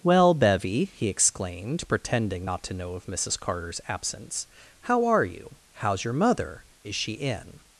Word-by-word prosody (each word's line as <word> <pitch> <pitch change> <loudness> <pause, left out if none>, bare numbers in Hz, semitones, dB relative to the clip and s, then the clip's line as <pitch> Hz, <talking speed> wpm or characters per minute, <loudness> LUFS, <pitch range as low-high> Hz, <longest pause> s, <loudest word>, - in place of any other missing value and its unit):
"Well, 180 0 +8
Bevy," 105 - +3
he 115 - -4
exclaimed, 95 - +2
pretending 95 -6 -1
not 90 0 -5
to - - -7
know 90 -1 -8
of 90 - -12
Missus - - 0
Carter's 85 -1 -6
absence, - - -4 0.4
"how 240 -1 +2
are 225 -2 +5
you? 85 - -11 0.2
How's 100 -1 -2
your 115 - -3
mother? 220 - +1 0.2
Is 105 - -8
she 110 - -2
in?" 125 -3 -6
105 Hz, 160 wpm, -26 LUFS, -, 0.4 s, Well